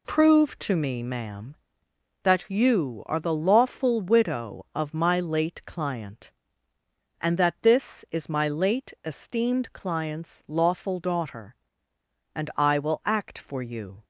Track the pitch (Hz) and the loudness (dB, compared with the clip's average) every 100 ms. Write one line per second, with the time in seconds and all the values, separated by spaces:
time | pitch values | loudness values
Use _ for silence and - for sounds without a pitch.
0 | - - 311 311 302 - - 175 143 123 | -2 4 6 6 4 -2 -2 0 0 -4
1 | 120 127 110 101 117 151 _ _ _ _ | -4 -6 -6 -8 -12 -16 _ _ _ _
2 | _ _ 190 185 - 196 254 220 139 110 | _ _ 2 2 0 2 2 2 0 -6
3 | - 160 165 160 165 214 254 - 254 233 | -6 -4 -2 0 4 6 4 0 0 0
4 | 180 226 202 127 113 95 - 143 151 160 | 2 2 2 -2 -6 -12 -8 -6 -4 0
5 | 170 180 175 156 160 - - - 147 123 | 2 2 0 0 -2 -6 -12 -6 -4 -4
6 | 104 104 - _ _ _ _ _ _ _ | -8 -12 -20 _ _ _ _ _ _ _
7 | _ _ 170 170 180 - 226 247 - - | _ _ -2 2 0 4 4 4 2 -16
8 | - 160 - 151 151 151 190 247 - - | -6 -6 -2 -2 0 0 0 0 -6 -10
9 | 160 - - 233 240 254 240 - 190 165 | -10 -10 -6 -2 0 0 -4 -8 -4 -4
10 | 160 156 165 - - 156 170 180 202 185 | -4 -6 -10 -16 -6 2 2 2 -4 -4
11 | 180 175 156 117 104 _ _ _ _ _ | -2 -2 -4 -8 -16 _ _ _ _ _
12 | _ _ _ - 139 - 147 147 151 160 | _ _ _ -8 -4 2 2 2 0 -2
13 | - 214 - - - 135 120 117 98 95 | 0 -2 -4 -18 -10 -8 -6 -8 -8 -12